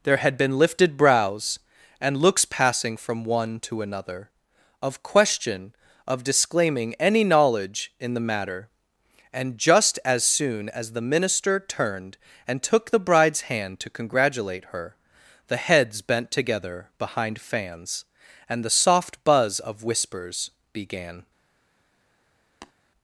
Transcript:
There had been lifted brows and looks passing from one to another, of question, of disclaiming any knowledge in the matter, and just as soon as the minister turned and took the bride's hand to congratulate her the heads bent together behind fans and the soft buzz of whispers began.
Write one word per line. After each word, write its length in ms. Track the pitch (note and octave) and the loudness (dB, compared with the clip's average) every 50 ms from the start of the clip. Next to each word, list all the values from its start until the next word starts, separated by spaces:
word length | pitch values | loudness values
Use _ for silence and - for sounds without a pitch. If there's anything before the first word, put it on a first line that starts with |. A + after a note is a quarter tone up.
| _ | _
There 140 | C#3+ C#3 | 2 0
had 200 | C3 - D3 C3+ | 2 2 -2 2
been 200 | B2+ C#3 C3+ C3+ | 2 0 0 4
lifted 400 | C3 D#3 E3 - - F#3 E3+ C#3+ | 4 2 2 6 2 2 2 4
brows 640 | C3+ D3 C#3 B2+ A#2 G#2 G2 G2+ G#2+ - - - - _ _ _ _ _ _ _ _ | 4 6 6 6 6 2 -2 -4 -6 -8 -8 -8 -8 _ _ _ _ _ _ _ _
and 180 | C3 C#3 C#3 | -4 -2 0
looks 260 | C3+ D#3 F#3+ F#3+ - - | 4 4 4 4 4 0
passing 520 | _ - - C3+ B2+ A#2+ - - A#2 A2+ | _ 2 4 4 4 4 2 -4 -6 -6
from 260 | - - - A#2+ A#2 A2+ | -8 -6 -6 -6 -4 -2
one 360 | A2 A#2 A#2 A2+ A2+ A2+ A2 | -2 -2 -2 -2 -4 -6 -10
to 200 | - - A#2 A2 | -10 -8 -6 -6
another, 500 | G#2 G2+ G2+ G2 F#2+ - F2+ F#2 G#2 _ _ _ _ _ _ _ _ _ _ _ | -6 -6 -8 -10 -10 -10 -12 -12 -14 _ _ _ _ _ _ _ _ _ _ _
of 220 | - C3+ C3+ - - | -8 -8 -8 -8 -18
question, 720 | - - G3+ G#3+ G3 - - - B2 G2+ F#2 F#2+ G2+ _ _ _ _ _ _ _ | 4 4 6 6 6 0 -4 -4 -6 -8 -8 -12 -18 _ _ _ _ _ _ _
of 160 | - C3 B2+ A#2+ | -6 -6 -4 -2
disclaiming 720 | C3+ C3 - - - - E3+ E3+ D#3+ C#3+ B2 A2+ A2+ A2+ | 0 2 2 0 2 2 2 2 2 2 -2 -4 -4 -4
any 280 | - D3+ F#3+ G#3+ A3+ G#3+ | 0 0 2 4 4 4
knowledge 680 | F#3+ E3 D3+ D3+ C3+ A#2 G#2 F#2+ F#2+ G2+ - - - _ _ | 6 6 6 6 4 2 -2 -4 -6 -8 -10 -10 -10 _ _
in 160 | B2+ A#2+ B2 | -8 -6 -4
the 40 | A#2 | -4
matter, 500 | A#2 A2+ A2 G#2 G2 F#2+ F#2 F#2 G#2+ _ _ _ _ _ _ _ _ _ _ _ _ _ | -4 -4 -4 -4 -4 -6 -8 -12 -12 _ _ _ _ _ _ _ _ _ _ _ _ _
and 280 | - B2+ C3 C3 A#2+ G#2+ | -10 -8 -8 -8 -6 0
just 400 | - D#3 E3+ G#3 G#3+ - - - - | 4 6 6 6 6 2 -2 -2 -2
as 200 | C3 B2+ A#2+ - | 0 0 2 2
soon 460 | - - - D3+ C3 A2+ G#2+ G#2 G#2+ | 0 0 0 0 -2 -4 -6 -8 -10
as 240 | - B2 A#2 A2 A2+ | -10 -10 -12 -8 -8
the 80 | A#2 | -6
minister 580 | A#2 B2 D3 E3+ F#3 F#3 - - - G3 G3 G3 | -4 0 0 0 2 0 -2 -2 0 -2 -2 -2
turned 580 | F#3+ - - - C3+ G#2+ G2 F#2+ F#2 F#2+ G#2+ _ _ _ - _ _ | -4 -8 -4 -2 -2 -2 -2 -8 -12 -16 -20 _ _ _ -20 _ _
and 160 | - B2+ C3+ - | -6 -6 -6 -2
took 280 | - A3+ A3 - - | 0 0 0 0 0
the 100 | - A3+ | -2 -2
bride's 420 | F3+ F#3 F3 D#3+ D#3+ D#3+ D3+ - | 2 4 4 6 6 4 2 -4
hand 400 | - - C3 A2 G2 F#2+ F#2+ _ | -8 -6 -6 -6 -6 -8 -10 _
to 80 | - - | -14 -14
congratulate 760 | _ - A#2 G#2+ A2+ C3 C3+ C#3+ C3 B2 G#2 F#2+ F#2 F#2 - | _ -10 -10 -2 0 2 2 2 0 -2 -6 -6 -6 -10 -10
her 300 | - - F2+ E2+ F2+ _ _ _ _ _ _ _ _ _ _ _ _ | -12 -12 -10 -10 -12 _ _ _ _ _ _ _ _ _ _ _ _
the 80 | B2+ | -6
heads 460 | A#2+ - - E3+ D3 B2+ A2+ G#2+ G#2 - | -6 2 4 4 4 4 2 -4 -12 -2
bent 280 | - A#2+ A#2 A#2+ - | -2 -2 -2 -2 -4
together 600 | - D3 B2+ B2 A2+ G2+ F2+ F2+ F2 F2+ F#2+ _ _ _ | -4 -4 -2 -2 -4 -4 -4 -10 -12 -12 -14 _ _ _
behind 420 | A#2+ - - B2 A2+ A2 A2 G#2 | -10 -6 -4 -4 -4 -4 -6 -10
fans 640 | - - - A2+ G2 F2+ E2+ E2+ F2 - - - - _ _ _ _ - - - _ | -8 -6 -6 -6 -6 -8 -12 -14 -10 -10 -10 -10 -12 _ _ _ _ -20 -20 -20 _
and 160 | - A#2 A#2+ A2+ | -8 -6 -4 -2
the 60 | A2 | 0
soft 540 | - - - F#3 F3 F3+ F3 - - _ _ | 0 2 4 4 4 2 0 -4 -16 _ _
buzz 340 | D3+ D3 C3+ A#2 G#2 F#2+ - | 4 4 4 4 0 -2 -8
of 240 | - A#2 G#2+ G#2 A2 | -8 -10 -12 -8 -4
whispers 680 | A2+ A2 - - _ - F#2+ F2+ F2 E2+ - - - _ _ _ _ _ | -4 -2 -2 -4 _ -8 -12 -12 -10 -10 -10 -10 -10 _ _ _ _ _
began. 520 | G#2+ G2+ _ G2 F#2 F2+ E2+ F2 F2 - _ _ _ _ _ _ _ _ _ _ _ _ _ _ _ _ _ _ _ _ _ _ _ _ _ _ _ - _ _ _ _ _ _ _ | -14 -10 _ -10 -10 -10 -12 -14 -16 -20 _ _ _ _ _ _ _ _ _ _ _ _ _ _ _ _ _ _ _ _ _ _ _ _ _ _ _ -20 _ _ _ _ _ _ _